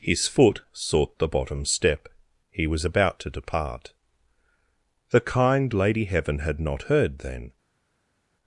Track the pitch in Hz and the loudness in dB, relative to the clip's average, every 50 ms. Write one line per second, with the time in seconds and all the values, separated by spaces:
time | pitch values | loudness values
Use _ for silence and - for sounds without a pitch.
0 | - - 87 - - - - - 117 104 - - _ _ _ - - - - 78 | 0 0 0 0 -2 0 4 6 6 6 6 0 _ _ _ -12 -6 0 2 2
1 | 71 - _ _ 80 78 - 71 64 - 73 71 73 - - - - 80 73 - | 0 0 _ _ -4 -2 -2 -4 -4 -4 -6 -6 -4 -4 -2 2 2 2 2 0
2 | _ - _ _ _ _ _ _ _ _ _ - 82 76 80 78 85 87 - 101 | _ -20 _ _ _ _ _ _ _ _ _ -4 -2 -2 -2 -2 -4 -2 0 2
3 | 98 87 - _ - 85 69 85 - - - 82 78 67 60 62 _ - _ _ | 2 2 0 _ -12 -10 -10 -10 -10 -6 -6 -4 -4 -6 -10 -12 _ -20 _ _
4 | _ _ _ _ _ _ _ _ _ _ _ _ _ _ _ _ _ _ _ _ | _ _ _ _ _ _ _ _ _ _ _ _ _ _ _ _ _ _ _ _
5 | _ _ - 120 - - - 123 127 127 135 139 139 127 110 98 95 104 110 110 | _ _ 2 2 2 2 0 2 4 4 4 2 0 0 0 0 2 2 0 0
6 | 113 90 92 82 76 - 73 73 73 80 76 76 80 76 71 67 - - 147 151 | -2 0 0 0 0 0 -4 -2 -2 -4 -4 -2 -4 -4 -4 -6 -2 0 2 2
7 | 120 85 69 67 - 65 64 62 58 - _ _ _ _ _ _ _ _ _ _ | 2 0 -2 -8 -10 -10 -10 -10 -12 -16 _ _ _ _ _ _ _ _ _ _
8 | _ _ _ _ _ _ _ _ _ | _ _ _ _ _ _ _ _ _